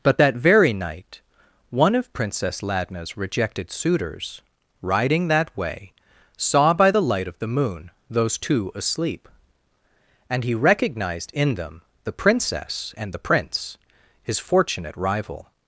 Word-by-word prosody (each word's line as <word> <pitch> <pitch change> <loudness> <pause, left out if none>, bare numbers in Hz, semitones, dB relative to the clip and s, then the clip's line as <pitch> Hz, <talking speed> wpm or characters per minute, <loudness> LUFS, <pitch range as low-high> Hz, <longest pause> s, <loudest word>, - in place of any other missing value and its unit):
But 135 -2 +4
that 140 -4 +6
very 170 - +7
night, 90 -3 -9 0.5
one 155 - +4
of 250 0 -1
Princess 110 -3 -4
Ladna's 90 -4 -5
rejected 100 0 -3
suitors, 170 +1 -3 0.4
riding 155 - +1
that 155 0 +2
way, 100 -2 -7 0.4
saw 145 +3 +5
by 195 +3 +6
the 215 +2 +3
light 95 - -1
of 90 - -12
the 110 - -5
moon 110 - -3 0.2
those 115 -1 0
two - - -1
asleep, - - -3 1.0
and 125 0 -1
he 120 0 -1
recognized 110 - +1
in 145 -3 +1
them 80 -2 -10 0.2
the - - -5
princess, 220 +5 0
and - - -8
the - - -8
prince, - - -1 0.4
his - - -2
fortunate 160 - 0
rival. 95 +4 -4
120 Hz, 140 wpm, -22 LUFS, -, 1.0 s, very